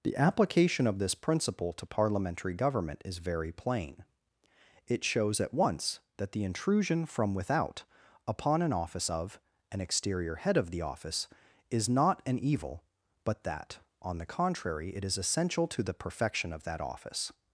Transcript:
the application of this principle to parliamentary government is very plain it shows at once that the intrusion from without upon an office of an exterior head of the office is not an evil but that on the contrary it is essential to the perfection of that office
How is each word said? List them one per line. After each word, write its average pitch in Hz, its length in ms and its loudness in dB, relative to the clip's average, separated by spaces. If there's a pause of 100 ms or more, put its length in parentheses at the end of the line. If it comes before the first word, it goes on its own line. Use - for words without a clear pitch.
the - 140 0
application 170 680 4
of 98 100 2
this 98 160 0
principle 101 600 0
to - 120 -10
parliamentary 95 680 0
government 101 500 0
is 87 140 -6
very 85 320 -2
plain 98 520 -4 (840)
it 120 160 0
shows 107 360 2
at - 140 0
once 127 460 0 (180)
that 98 140 -4
the 104 120 -2
intrusion 165 640 2
from 104 300 0
without - 480 0 (440)
upon 151 360 2
an 156 100 2
office 87 380 -2
of 85 280 -2 (320)
an 98 120 -4
exterior 87 540 -2
head 190 200 0
of 95 140 2
the 85 100 -2
office 78 480 -6 (420)
is 110 160 2
not 139 400 4
an 127 120 0
evil 90 440 -2 (420)
but 107 200 -2
that 78 340 -6 (240)
on 90 160 -4
the 85 80 -6
contrary 90 720 -2
it 98 80 -4
is 95 120 -2
essential 165 520 0
to - 160 -2
the 92 100 -2
perfection - 600 -2
of 78 100 -12
that 82 160 -4
office - 500 -6 (240)